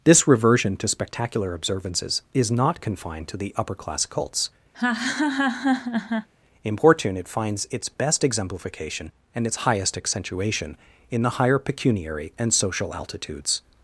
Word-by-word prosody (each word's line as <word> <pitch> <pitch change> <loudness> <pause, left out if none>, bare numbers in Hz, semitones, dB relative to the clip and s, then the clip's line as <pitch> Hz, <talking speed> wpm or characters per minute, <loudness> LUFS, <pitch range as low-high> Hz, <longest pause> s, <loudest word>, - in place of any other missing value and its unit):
This 165 +1 +10
reversion 115 -6 +6
to 110 - -4
spectacular 110 -3 -2
observances 90 +2 -2
is 130 -4 +3
not 125 +3 +2
confined 85 -6 -7
to 105 - -9
the 100 0 -7
upper - - -3
class - - -2
cults, - - -2 2.1
importune 110 -1 +4
it 90 0 -8
finds 105 -2 -3
its - - -4
best 155 0 +1
exemplification 105 - -3 0.2
and 115 -1 -2
its 115 - -2
highest 95 -3 +2
accentuation 95 +3 -2 0.3
in 115 -1 -1
the 125 +2 +1
higher 130 +2 +5
pecuniary 100 - -2
and 115 -1 +1
social 100 -5 +2
altitudes. - - -3
110 Hz, 130 wpm, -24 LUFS, 95-120 Hz, 2.1 s, This